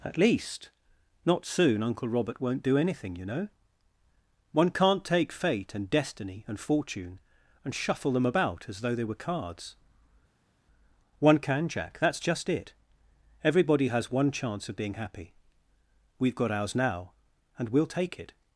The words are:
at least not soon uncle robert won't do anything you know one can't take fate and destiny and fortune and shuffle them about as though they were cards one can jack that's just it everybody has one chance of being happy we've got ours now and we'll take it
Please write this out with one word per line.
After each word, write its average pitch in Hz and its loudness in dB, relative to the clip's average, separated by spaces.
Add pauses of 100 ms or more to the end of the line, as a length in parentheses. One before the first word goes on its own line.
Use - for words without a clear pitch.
at - -6
least - 2 (540)
not 170 2
soon 120 2
uncle 117 -4
robert 113 -2
won't 131 -2
do 135 4
anything 143 -2
you 92 -10
know 143 -6 (1040)
one 170 6
can't 190 4
take 170 2
fate 120 -2
and 101 -4
destiny 107 -2
and 104 -8
fortune 98 -2 (460)
and 135 -6
shuffle - -2
them 127 2
about 123 -2
as 101 -12
though 120 -2
they 120 -2
were 107 -6
cards 127 -8 (1400)
one 151 8
can 147 0
jack - -8
that's - 0
just - -2
it 135 -6 (680)
everybody 151 4
has 117 0
one 135 2
chance 107 -6
of 104 -10
being 101 -6
happy 104 -10 (800)
we've 127 0
got 117 0
ours 104 -2
now 101 -2 (480)
and 117 -4
we'll 143 4
take 180 -6
it - -16 (220)